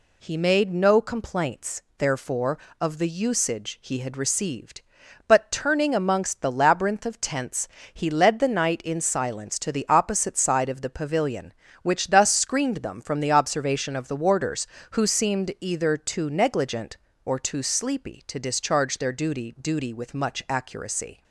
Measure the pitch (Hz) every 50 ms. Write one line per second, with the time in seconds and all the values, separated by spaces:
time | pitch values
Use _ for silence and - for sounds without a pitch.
0 | _ _ _ _ - - 165 160 170 180 185 196 214 190 180 175 190 202 214 226
1 | 226 - 240 233 - - - 185 165 131 110 _ - - - - _ _ _ _
2 | 147 139 135 135 - - 135 120 123 127 156 - - - - _ 165 160 156 151
3 | 170 170 165 180 208 240 240 - - - 117 107 104 - - _ _ - 135 123
4 | 127 131 131 135 139 - - - 208 180 131 104 - - - - _ _ _ _
5 | - - - - _ - 226 214 - _ - - - 285 311 294 294 294 269 202
6 | 185 185 190 190 185 - - _ - 135 123 131 139 156 170 175 190 202 214 214
7 | - 233 220 _ - - - 131 127 - - - - - - - - - _ -
8 | 175 160 151 156 175 214 226 226 277 262 226 175 160 165 170 - - 160 160 165
9 | 160 - - 143 127 123 113 104 107 107 - - - 160 143 143 - - 151 160
10 | 160 - 214 - - - - - - - 131 131 131 131 131 135 135 127 _ -
11 | 156 143 160 160 151 143 117 98 - 85 - _ _ - - - _ 175 180 180
12 | - - 190 190 208 - - - - - - 277 285 262 214 156 123 107 95 107
13 | - - 151 147 147 143 147 147 139 - - 156 135 139 139 139 - 151 135 131
14 | 123 - 143 143 156 185 196 185 143 98 - - - - - - - _ - 226
15 | 220 202 - - 226 208 202 196 190 180 - _ - 185 175 156 165 156 151 151
16 | _ - - 185 160 147 143 170 226 269 - 185 139 127 - 113 107 - - _
17 | _ _ _ _ _ - 131 131 - - - 143 131 - - - - 254 277 262
18 | _ - - - _ - - 143 123 131 123 - - - 170 147 139 131 - -
19 | 139 127 131 127 151 160 147 131 117 117 - - - 156 160 151 135 120 113 113
20 | 120 - - 139 139 131 - - - - 135 127 - - - - - - - -
21 | - 123 - _ _ _